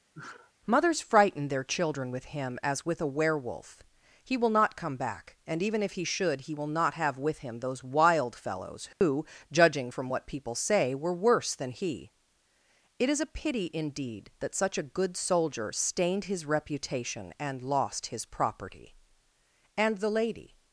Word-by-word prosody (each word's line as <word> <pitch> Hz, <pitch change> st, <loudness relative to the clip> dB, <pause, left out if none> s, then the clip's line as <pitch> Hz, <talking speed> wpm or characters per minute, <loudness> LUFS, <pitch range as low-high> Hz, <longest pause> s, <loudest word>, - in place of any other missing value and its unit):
Mothers 305 Hz, +8 st, +4 dB
frighten 195 Hz, -10 st, +5 dB
their 135 Hz, -2 st, -1 dB
children 140 Hz, -3 st, -1 dB
with 125 Hz, 0 st, -7 dB
him 130 Hz, -5 st, -6 dB
as 140 Hz, -1 st, -1 dB
with 170 Hz, 0 st, -2 dB
a -, -, +1 dB
werewolf." 150 Hz, -2 st, -2 dB, 0.4 s
"He 260 Hz, 0 st, -1 dB
will 235 Hz, -1 st, +4 dB
not 215 Hz, -1 st, +4 dB
come 160 Hz, -6 st, -5 dB
back, 130 Hz, -, -6 dB
and 160 Hz, +2 st, -3 dB
even 220 Hz, +1 st, +1 dB
if 195 Hz, -2 st, -1 dB
he 185 Hz, -4 st, -5 dB
should 155 Hz, -4 st, 0 dB
he 155 Hz, +4 st, -8 dB
will 150 Hz, 0 st, -5 dB
not 165 Hz, +1 st, +2 dB
have 145 Hz, -5 st, 0 dB
with 155 Hz, +2 st, -2 dB
him 120 Hz, -4 st, -10 dB
those 130 Hz, +1 st, -5 dB
wild 150 Hz, -2 st, +5 dB
fellows, -, -, -8 dB
who, 150 Hz, +3 st, +1 dB, 0.3 s
judging 150 Hz, -7 st, +6 dB
from 130 Hz, +1 st, -6 dB
what 130 Hz, -, -3 dB
people 120 Hz, -5 st, -7 dB
say, 195 Hz, -, +3 dB
were 170 Hz, +6 st, -2 dB
worse 235 Hz, +7 st, +4 dB
than 135 Hz, -4 st, -6 dB
he. 120 Hz, -, -6 dB, 0.9 s
It 245 Hz, +3 st, +3 dB
is 295 Hz, +1 st, +3 dB
a 315 Hz, -, 0 dB
pity 235 Hz, -, -3 dB
indeed 140 Hz, -9 st, -6 dB
that -, -, -4 dB
such 195 Hz, 0 st, +1 dB
a 165 Hz, -7 st, -4 dB
good 185 Hz, +5 st, -2 dB
soldier 160 Hz, -, +1 dB
stained 185 Hz, +2 st, +1 dB
his 185 Hz, -4 st, -4 dB
reputation 135 Hz, -, -3 dB
and 135 Hz, -3 st, -5 dB
lost 135 Hz, 0 st, -1 dB
his -, -, -6 dB
property." -, -, -5 dB, 0.8 s
"And 220 Hz, 0 st, +3 dB
the 215 Hz, +1 st, 0 dB
lady." 220 Hz, 0 st, -2 dB
155 Hz, 170 wpm, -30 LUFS, 135-190 Hz, 0.9 s, judging